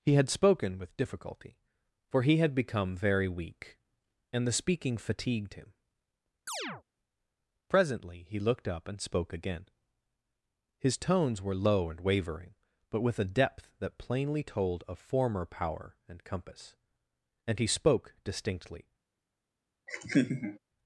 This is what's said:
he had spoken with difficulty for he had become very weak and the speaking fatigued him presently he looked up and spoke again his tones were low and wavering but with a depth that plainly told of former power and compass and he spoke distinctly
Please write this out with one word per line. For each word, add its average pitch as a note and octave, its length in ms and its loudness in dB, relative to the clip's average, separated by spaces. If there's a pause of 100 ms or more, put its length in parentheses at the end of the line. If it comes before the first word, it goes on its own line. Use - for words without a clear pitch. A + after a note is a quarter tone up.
he D3 120 4
had C#3 140 4
spoken G#2+ 500 2
with - 180 -12
difficulty - 640 -8 (500)
for C3 140 2
he D3+ 140 6
had D#3 180 2
become G2+ 420 0
very G2 320 4
weak - 480 -10 (560)
and A#2+ 140 0
the A#2+ 40 2
speaking C3 460 -2
fatigued A2+ 560 -4
him - 200 -20 (2000)
presently G2+ 540 0
he G#2 160 -6
looked A2 280 2
up E2+ 200 -6
and G2+ 120 -10
spoke - 340 -2
again F2+ 340 -8 (1120)
his C3 180 0
tones C#3 460 2
were G2 120 -2
low F#2+ 360 2
and E2 100 -12
wavering F2+ 540 0 (340)
but A2 120 -2
with A#2+ 180 0
a G#2+ 60 0
depth - 540 -2
that F#2+ 200 -6
plainly C#3+ 440 -4
told F2+ 440 -2
of F2+ 100 -8
former A#2 480 -2
power E2+ 520 -8 (120)
and F2 140 -16
compass - 520 -12 (720)
and A2 120 -2
he A2+ 80 2
spoke - 560 2
distinctly - 680 -8 (2000)